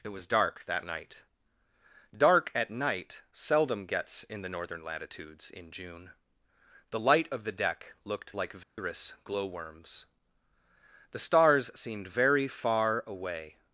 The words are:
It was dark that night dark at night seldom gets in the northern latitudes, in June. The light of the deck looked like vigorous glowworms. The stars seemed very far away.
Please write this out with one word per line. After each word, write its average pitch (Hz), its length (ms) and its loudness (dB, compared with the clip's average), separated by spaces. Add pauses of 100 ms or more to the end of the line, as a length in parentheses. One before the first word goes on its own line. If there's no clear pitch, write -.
It 107 60 -10
was 95 180 -12
dark 101 380 2
that 87 200 -4
night 82 400 -10 (920)
dark 160 380 6
at 117 160 0
night 117 520 -4 (100)
seldom 127 540 2
gets - 380 -4
in 107 180 -8
the 92 60 -8
northern 87 360 -6
latitudes, 78 680 -10
in 85 200 -16
June. 90 420 -14 (800)
The 113 100 -4
light 147 320 4
of 113 120 -8
the 107 80 -2
deck 92 420 -4 (100)
looked - 300 -6
like 95 180 -4
vigorous - 640 -8 (100)
glowworms. 87 840 -6 (1040)
The - 60 -8
stars 151 560 6
seemed 104 340 -6
very 135 400 4
far 110 580 2
away. 90 500 -8 (180)